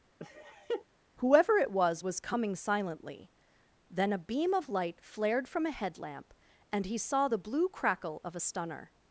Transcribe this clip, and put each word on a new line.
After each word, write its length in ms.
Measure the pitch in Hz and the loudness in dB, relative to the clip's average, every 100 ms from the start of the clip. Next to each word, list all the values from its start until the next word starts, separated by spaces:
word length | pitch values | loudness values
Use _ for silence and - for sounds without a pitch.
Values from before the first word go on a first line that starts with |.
| _ _ - - - - - 427 - _ _ - | _ _ -18 -18 -20 -20 -4 -4 -4 _ _ -2
Whoever 400 | 254 294 349 415 | 6 8 8 4
it 140 | 262 | 4
was 340 | 196 175 165 | 2 2 0
was 160 | 185 175 | -4 -6
coming 360 | - 240 214 | -4 -2 -2
silently... 760 | 185 - 208 190 160 - 143 - _ _ _ _ _ _ | -4 -2 -2 -2 -8 -12 -14 -18 _ _ _ _ _ _
Then 220 | 175 202 | 0 0
a 60 | 196 | 0
beam 360 | 160 247 349 | -2 0 2
of 120 | 381 294 | 0 0
light 320 | 196 175 175 | -2 -2 -6
flared 480 | - - 214 240 262 | -16 -2 0 0 0
from 200 | 339 320 | -2 -2
a 40 | |
headlamp, 640 | 269 190 160 151 139 - - _ _ _ | -2 -6 -6 -8 -8 -12 -20 _ _ _
and 140 | 208 185 | -2 -2
he 100 | 226 | -4
saw 320 | - 269 277 | 0 2 2
the 100 | 220 | 0
blue 300 | 214 277 370 | 0 0 0
crackle 540 | - 233 185 165 156 | 2 0 0 -4 -6
of 100 | 165 | -8
a 60 | 170 | -6
stunner. 540 | - 190 170 135 - _ _ | -6 -6 -6 -8 -14 _ _